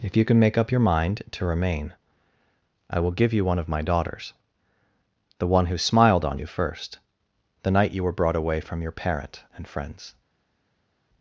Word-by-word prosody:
If 105 -1 -4
you 110 - +5
can 120 -1 +5
make 110 0 +4
up 115 +1 +2
your 125 - +3
mind 95 0 +2
to - - -5
remain, 85 -3 -2 1.0
I - - -2
will 85 +1 0
give 115 +5 +1
you 105 -3 +1
one 90 -1 0
of 80 - -6
my 75 -1 -3
daughters 85 +1 -3 1.0
the 90 - -2
one 90 0 +3
who 90 0 -3
smiled 115 -2 +5
on 70 -2 -4
you 75 - -8
first - - -6 0.6
the 95 - 0
night 100 +1 +3
you 95 -1 -5
were 90 - 0
brought 85 0 0
away 80 -1 -1
from 85 - -8
your 80 0 -6
parent - - -6
and - - -14
friends." - - -11
90 Hz, 185 wpm, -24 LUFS, 80-105 Hz, 1.0 s, you